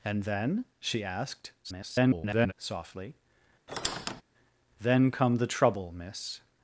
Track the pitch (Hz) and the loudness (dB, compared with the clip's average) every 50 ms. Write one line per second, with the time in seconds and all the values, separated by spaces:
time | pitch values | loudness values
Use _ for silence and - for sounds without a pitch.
0 | _ 104 104 104 95 104 104 101 110 131 185 226 254 _ _ _ - - - 117 | _ -2 -2 -2 -2 -2 -2 0 0 0 -2 -2 -4 _ _ _ -6 -4 -4 -4
1 | 101 95 90 101 131 - - _ - - _ _ _ - 92 90 101 - - 123 | -4 -4 -4 -4 -6 -6 -8 _ -16 -20 _ _ _ -14 -12 -12 -12 -2 2 4
2 | 127 127 127 85 87 104 104 113 117 95 - _ - - 107 87 82 - - 95 | 4 4 4 2 -2 0 4 4 4 2 0 _ -8 -6 -6 -6 -8 -10 -12 -12
3 | 92 123 156 _ _ _ _ _ _ _ _ _ _ - - - - - - - | -12 -12 -14 _ _ _ _ _ _ _ _ _ _ -10 -10 -6 -6 -6 -6 -6
4 | - - - - _ _ _ _ _ _ _ _ _ _ _ _ 101 120 127 127 | -8 -10 -12 -12 _ _ _ _ _ _ _ _ _ _ _ _ 2 4 6 6
5 | 131 131 123 - 131 120 120 113 120 110 - - 139 120 101 104 92 85 85 87 | 6 4 4 2 2 4 4 2 0 -2 2 4 4 4 4 0 -8 -8 -10 -12
6 | 87 92 104 - - - - - _ _ _ _ | -12 -12 -12 -12 -12 -12 -12 -14 _ _ _ _